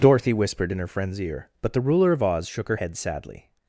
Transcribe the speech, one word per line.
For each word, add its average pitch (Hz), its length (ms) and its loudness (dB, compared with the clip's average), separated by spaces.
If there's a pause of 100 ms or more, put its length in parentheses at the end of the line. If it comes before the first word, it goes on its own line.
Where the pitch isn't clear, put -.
Dorothy 127 320 6
whispered 98 380 -2
in 92 80 -4
her 90 80 -4
friend's 95 340 -6
ear, 78 280 -8 (120)
but 117 120 -4
the 127 80 2
Ruler 175 300 4
of 143 120 0
Oz 87 240 0
shook - 240 -8
her 110 80 0
head 87 240 -6
sadly. - 520 -8 (200)